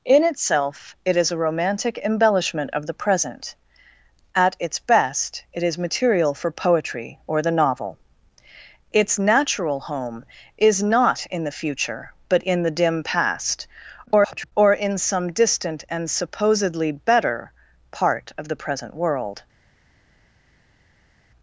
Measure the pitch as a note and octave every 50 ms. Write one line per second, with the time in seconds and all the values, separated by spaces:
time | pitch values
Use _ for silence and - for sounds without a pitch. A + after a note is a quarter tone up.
0 | _ - C4 D4 D#4+ E4+ C#4+ - - - F3 D3 C#3+ C#3+ D3 - - - - _
1 | _ F#3 F3 F3 E3+ D3+ F3 D#3+ E3 D#3 D#3+ E3 E3+ F#3+ G3+ G3+ - B3 A3+ -
2 | F#3 G#3+ A3 G#3 A3+ A3 G#3 F#3 - - - - D3 - - D3+ D3+ D3+ - -
3 | - G#3 G3 F3+ - C3+ - - - - - _ _ _ _ _ _ - _ _
4 | _ _ _ _ _ _ _ F#3 F3+ F#3 - _ F3+ D#3+ - - _ - A#3+ G3+
5 | C#3+ B2+ C#3 - - - - - - _ - - E3+ F3 D#3 F3 F3 E3+ - -
6 | B3+ B3 G#3+ F3+ E3 D3 C#3+ - - E3+ - - - F3+ F3 D#3+ - - - B2
7 | - - C3+ _ _ - D#3+ D#3 D3+ E3 E3 E3 D#3 C#3 B2+ - A2+ G2 - _
8 | _ _ _ _ _ _ _ _ _ - - - - - - _ _ _ - G#3+
9 | G#3 - - - G3 G3+ A3 C4 D4 - - - F3+ D#3 C#3+ C#3 - - D3+ C3+
10 | B2+ A#2+ A2+ A#2 - _ - - - - _ - G#3+ G#3+ G#3 G3 G3+ G#3 A3 A#3+
11 | B3+ G3 B2 - - - - E3+ D#3+ D3 - - - D3+ C#3 - - - A2 A2
12 | - - - _ _ _ F#3 E3+ - F#3 F3+ F3+ E3+ E3 D3+ E3 F3 E3 E3 D#3+
13 | D3+ - - F3 C#3+ A2 E2+ - - - - - - _ - - - - - -
14 | - - - G#3 G3+ - - - - _ _ G#3+ G#3 G3+ G3+ - G#3 G3+ G3+ F#3
15 | - - G3+ F3+ F3+ F3 E3+ - A#3 A3 - - - E3+ D#3+ D3+ - _ E3 E3
16 | E3+ D#3+ - - F3+ - - - G#3 G#3+ A3 G#3 G3+ F3+ D#3+ E3 D#3+ D#3 D3 C#3+
17 | _ - A#3 A#3+ E3 C3 A#2 A#2 - - _ _ _ _ _ _ _ _ - -
18 | F#3+ D#3 B2 - - - - - D#3 D3+ D#3 - - - C#3+ B2+ B2 - - D3+
19 | F3 E3 D3 C3 A2+ G2+ G2+ - - _ _ _ _ _ _ _ _ _ _ _
20 | _ _ _ _ _ _ _ _ _ _ _ _ _ _ _ _ _ _ _ _
21 | _ _ _ _ _ _ _ _